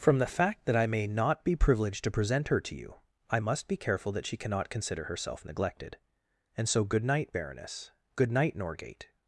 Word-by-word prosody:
From 155 -3 +7
the 125 - +4
fact 185 - +1
that 125 - +3
I 115 0 +5
may 110 -1 0
not 110 +9 +1
be 175 - +3
privileged 110 -9 +2
to - - +2
present 120 +7 +1
her - - +4
to - - -8
you, - - -13 0.3
I 115 - +3
must 115 +6 -1
be 195 - 0
careful 100 - -2
that 105 - -4
she 115 - -4
cannot 100 -2 -3
consider 110 -4 -4
herself - - -6
neglected. - - -5 0.6
And 115 0 -1
so 110 -1 +4
good 110 +2 +1
night, 140 +4 +1
Baroness! 70 -9 -7 0.2
Good 130 -3 +3
night, 135 +6 +3
Norgate!" 85 -6 -9
115 Hz, 205 wpm, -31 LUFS, 105-135 Hz, 0.6 s, From